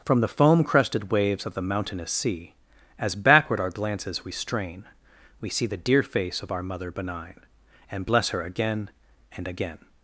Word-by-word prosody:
From 130 -5 +4
the 110 - +2
foam 160 +6 +6
crested 115 -9 +2
waves 100 -2 +1
of - - -7
the 95 - -5
mountainous 95 -3 -4
sea 85 0 -3 0.4
As - - -3
backward 135 +2 +7
our 95 0 -1
glances 105 +2 -5
we - - -10
strain, 95 +1 -6 0.5
We - - -7
see - - 0
the 105 -2 -6
dear 130 +10 +3
face 90 -7 -3
of - - -9
our 90 -1 -4
mother 90 -1 -8
benign, 90 -1 -9 0.5
And 95 -1 -7
bless 115 -3 +3
her - - -3
again 105 +4 -4 0.5
and 90 - -8
again. 90 -2 -8
100 Hz, 180 wpm, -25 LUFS, 90-110 Hz, 0.5 s, backward